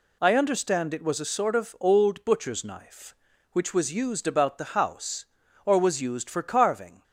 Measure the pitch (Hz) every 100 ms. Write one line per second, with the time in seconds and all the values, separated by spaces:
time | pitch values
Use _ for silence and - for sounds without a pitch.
0 | _ _ 180 240 294 262 - 185 160 151
1 | 160 143 151 - 208 233 220 - 180 202
2 | 208 196 - 214 - 110 107 90 - -
3 | - _ _ _ _ 180 175 185 135 175
4 | 254 226 160 143 143 - 151 208 117 -
5 | - - - _ _ _ - 190 185 139
6 | 127 123 - 175 165 247 220 107 90 87
7 | _